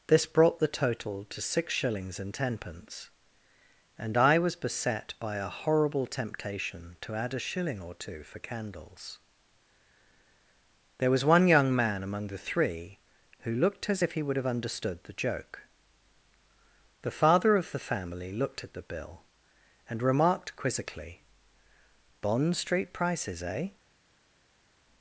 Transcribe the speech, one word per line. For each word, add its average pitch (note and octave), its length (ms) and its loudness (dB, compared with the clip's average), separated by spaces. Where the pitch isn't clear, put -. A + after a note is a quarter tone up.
This D#3 180 6
brought E3 340 6
the D#3 80 4
total A2 580 -2
to - 160 -10
six - 320 -2
shillings F#2+ 460 -2
and G2 140 -6
tenpence, G#2+ 760 -6
and A2 200 -2
I C#3+ 220 8
was E3+ 160 0
beset - 640 -4
by G#2+ 180 -4
a G2 120 -4
horrible D3+ 560 0
temptation G2 960 -8
to A2 140 -8
add A#2+ 180 -4
a C3 60 -4
shilling E3 400 -4
or F2 140 -10
two D#2+ 300 -10
for - 160 -14
candles; F#2+ 800 -10
there B2+ 140 4
was C3 140 2
one E3+ 220 6
young C#3 280 6
man G#2+ 280 0
among G2+ 240 -4
the G2+ 100 -6
three F#2 640 -4
who A#2 160 -4
looked E3+ 340 0
as F#3+ 140 0
if E3 120 0
he D#3+ 80 -4
would C#3 140 -2
have C3 100 -2
understood A2+ 580 -4
the G2 100 -14
joke. - 540 -6
The A#2 80 -2
father F3 440 6
of F3+ 160 -2
the C3+ 80 -4
family F2+ 540 -4
looked B2 300 -2
at - 100 -16
the F2+ 80 -8
bill, D#2+ 420 -10
and A#2 140 -4
remarked D3+ 540 2
quizzically, - 720 -6
"Bond C3+ 340 2
Street - 380 -2
prices, G#2+ 500 -2
eh?" A#2 280 -4